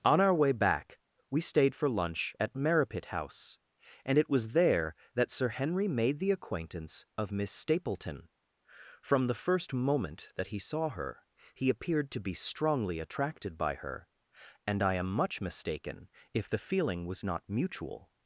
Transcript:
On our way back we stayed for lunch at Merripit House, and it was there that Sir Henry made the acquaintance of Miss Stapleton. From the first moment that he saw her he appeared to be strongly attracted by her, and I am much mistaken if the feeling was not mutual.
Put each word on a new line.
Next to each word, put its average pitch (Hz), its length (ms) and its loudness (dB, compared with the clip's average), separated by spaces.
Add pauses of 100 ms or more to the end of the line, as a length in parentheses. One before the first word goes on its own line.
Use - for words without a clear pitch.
On 143 160 6
our 190 140 6
way 147 180 6
back 98 460 2 (320)
we 131 120 0
stayed 139 340 4
for 147 140 0
lunch 90 500 -2
at 107 160 -2
Merripit 143 500 0
House, - 540 -6 (440)
and 135 140 2
it 151 120 4
was 113 240 2
there 104 420 4 (180)
that 123 160 0
Sir 123 200 -2
Henry 170 380 -2
made 135 300 0
the 190 140 -2
acquaintance 82 760 -4 (140)
of 101 120 -2
Miss 101 200 -2
Stapleton. 107 760 -4 (760)
From 131 240 2
the 120 100 0
first - 360 -2
moment 123 600 0
that - 120 -4
he 104 100 -6
saw 156 320 -4
her 76 380 -8 (260)
he 131 160 0
appeared 147 420 0
to - 80 -4
be 95 140 -4
strongly 113 680 0
attracted 95 600 -6
by 76 160 0
her, - 320 -10 (580)
and 101 160 0
I 95 140 2
am 92 160 -2
much 143 280 -2
mistaken - 680 -6 (240)
if 113 160 -2
the - 160 -4
feeling 110 400 -2
was 90 180 -6
not 90 240 -2
mutual. 98 640 -4 (140)